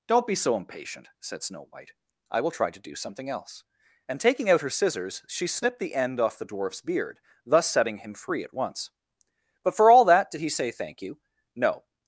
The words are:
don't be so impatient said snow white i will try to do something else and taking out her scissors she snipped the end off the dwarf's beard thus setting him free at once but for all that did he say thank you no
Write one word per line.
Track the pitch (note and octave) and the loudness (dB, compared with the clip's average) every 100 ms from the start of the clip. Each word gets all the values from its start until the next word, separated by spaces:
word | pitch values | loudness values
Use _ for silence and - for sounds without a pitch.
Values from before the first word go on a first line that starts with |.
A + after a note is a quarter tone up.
| - | 4
don't | A#3+ A#3 | 2 2
be | |
so | F#3+ C#3 A2 | -2 0 0
impatient | F2+ D#2+ C#2+ C2+ - _ | -4 -14 -14 -16 -20 _
said | - D#2 | -14 -12
snow | - F2 C#2+ | -12 -12 -16
white | - - _ _ _ _ | -20 -20 _ _ _ _
i | A2 | -4
will | D#3 | -4
try | - F2+ | -2 -4
to | F#2+ | -4
do | D2 | -16
something | C#2+ - G2+ C3+ | -14 -12 -12 -10
else | A#2+ - - _ _ _ _ - | -10 -10 -20 _ _ _ _ -12
and | C#3 | 0
taking | A#3 C#4 G#3+ | 0 2 2
out | E3+ | 2
her | C#3+ | 2
scissors | - G3 A2+ F#2 - - | -2 -2 -2 -8 -10 -12
she | - F3 | -6 -6
snipped | - A#3+ B3 | -2 -4 -4
the | F3+ | -6
end | C3+ B2+ B2 | -4 -2 0
off | A2+ - | -2 -2
the | |
dwarf's | G2 G2+ F#2+ - | -10 -4 -6 -6
beard | - E3+ F2 - _ _ | -4 -4 -4 -10 _ _
thus | A#2 D#3 E3+ | 2 2 4
setting | C3+ A2+ G#2+ | 0 0 -4
him | G#2+ | -14
free | G#2 - D3+ | -14 -6 -6
at | E2 | -6
once | - A2 - - _ _ _ _ _ _ _ | -6 -6 -6 -16 _ _ _ _ _ _ _
but | F#3 | -4
for | F3 A3 | 6 8
all | B3 | 10
that | G#3 F3+ G3+ | 8 6 4
did | D3+ | -6
he | D3+ | -6
say | - B2+ | -2 -4
thank | - D#2 D2+ | -4 -12 -10
you | F#2+ C#3 _ _ _ | -12 -12 _ _ _
no | A#2+ A#2 - _ _ | 0 0 0 _ _